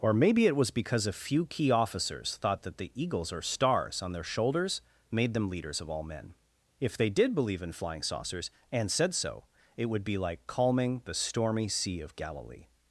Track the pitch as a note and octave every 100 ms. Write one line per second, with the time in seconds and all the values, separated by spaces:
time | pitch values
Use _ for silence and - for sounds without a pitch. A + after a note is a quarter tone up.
0 | A2 A2 F3 A#3 A3 C#3+ B2 - G2+ A#2+
1 | G#2 - - C#3+ E3+ - C#3+ A#2 A2+ G2
2 | - C#2 - - G#2+ G2 F#2 - F#2 A#2+
3 | F3 G2 E2 E2+ - - C3 A2 B1 -
4 | F#2 F2 E2 - A#2 D#3+ F#3+ - _ _
5 | _ A2+ A#2+ A2 G2+ F2+ D#2 C#2+ D#2 D#2
6 | D#2 D2+ G#1+ - _ _ _ _ B2+ -
7 | A2 G#2 C4 F#3+ A#2 F#2 E2+ - E2+ D#2+
8 | - C2+ - F2+ - _ _ B2 G#2 -
9 | F3+ F3 C#2+ G#1+ _ _ _ - A#2 A2
10 | G2+ G2 F2+ E2+ - - B2+ B2+ B2+ B2+
11 | - E2 - A#2 A2+ A2 G#2+ - G#2 F2
12 | D2 - D#2 C#2+ A#1 B1+ - _ _